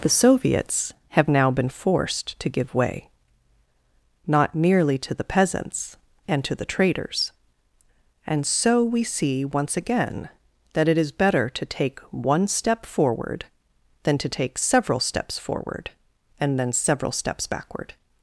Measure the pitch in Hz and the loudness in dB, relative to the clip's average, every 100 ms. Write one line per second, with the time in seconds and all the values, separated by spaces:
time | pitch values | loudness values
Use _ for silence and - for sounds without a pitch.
0 | - - 240 262 - - - - - - | 2 4 6 6 4 0 -2 -6 -6 -10
1 | _ - 151 143 131 131 127 - 190 175 | _ 2 4 4 4 2 -2 -2 0 0
2 | 143 - - - - - 127 127 120 - | 0 -6 -8 -8 -6 -4 -2 0 -2 -4
3 | - _ _ _ _ _ _ _ _ _ | -14 _ _ _ _ _ _ _ _ _
4 | _ _ - 151 143 156 170 190 151 135 | _ _ 0 2 2 2 4 4 4 0
5 | - 135 - 196 185 - - - - - | -4 -8 -2 2 2 0 -6 -10 -12 -16
6 | _ _ - 147 - 131 170 - 190 - | _ _ -4 -2 -2 -6 -6 0 2 0
7 | - - - _ _ _ _ _ _ _ | -6 -6 -6 _ _ _ _ _ _ _
8 | _ _ - 151 143 - 233 240 233 233 | _ _ -2 -2 0 0 4 4 4 0
9 | 226 - 143 131 139 143 147 185 175 247 | -2 -2 0 0 0 -2 0 -2 -2 -2
10 | 135 - - _ _ _ _ - 156 160 | -2 -4 -10 _ _ _ _ 2 4 4
11 | 151 - 190 170 117 - 143 - 135 - | 0 2 2 4 0 -4 -10 -2 -4 -4
12 | - - 131 151 196 - 226 226 - - | -12 -4 0 2 2 0 0 -2 -4 0
13 | 139 113 - - - _ _ _ _ _ | 2 2 -6 -8 -12 _ _ _ _ _
14 | - 143 139 - 131 - - 254 - 120 | 0 0 -2 -4 -4 -4 2 2 2 -2
15 | - - - - - - - - - _ | -2 -4 -8 -10 -8 -6 -6 -10 -12 _
16 | _ _ _ _ 143 131 123 - - 143 | _ _ _ _ 0 0 0 -2 0 0
17 | - - - - - - - - - - | -2 -4 -6 -6 -6 -8 -8 -14 -14 -18
18 | _ _ | _ _